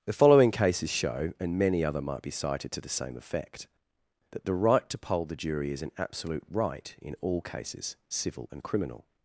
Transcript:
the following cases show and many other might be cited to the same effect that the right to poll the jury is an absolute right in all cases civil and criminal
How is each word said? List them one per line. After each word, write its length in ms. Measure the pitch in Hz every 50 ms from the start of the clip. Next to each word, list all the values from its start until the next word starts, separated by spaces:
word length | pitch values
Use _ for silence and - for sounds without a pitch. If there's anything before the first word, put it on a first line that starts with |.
| _
the 80 | - 110
following 360 | - 143 147 143 139 127 117
cases 400 | 104 107 107 92 90 - 82 78
show 440 | - - - 73 60 65 76 87 - _
and 180 | 92 87 87 92
many 240 | 98 95 92 85 80
other 180 | 76 73 71
might 220 | 69 71 69 -
be 80 | - 69
cited 420 | - - - 73 69 69 - 67 -
to 80 | -
the 60 | -
same 300 | - - - 65 65 62
effect 500 | 64 - - - 82 - _ - - - _ _ _ _ _ _ _ _ _ _ _ _ _
that 160 | - - _
the 80 | - 92
right 340 | 90 101 113 123 127 - _
to 80 | -
poll 280 | - - - 98 85 85
the 100 | 78 82
jury 360 | 71 - 80 76 73 71 71
is 100 | 71 69
an 100 | 80 - _
absolute 460 | - 90 - - - - 85 80 73 - _
right 440 | - 107 113 85 69 - _ - - -
in 140 | - 73 - _
all 220 | - 92 90 85
cases 540 | - - - - 60 - - - - - - _ _
civil 400 | _ - - - - 71 67 58 -
and 100 | - 71
criminal 440 | - - - 104 90 65 58 53 _ _ _ _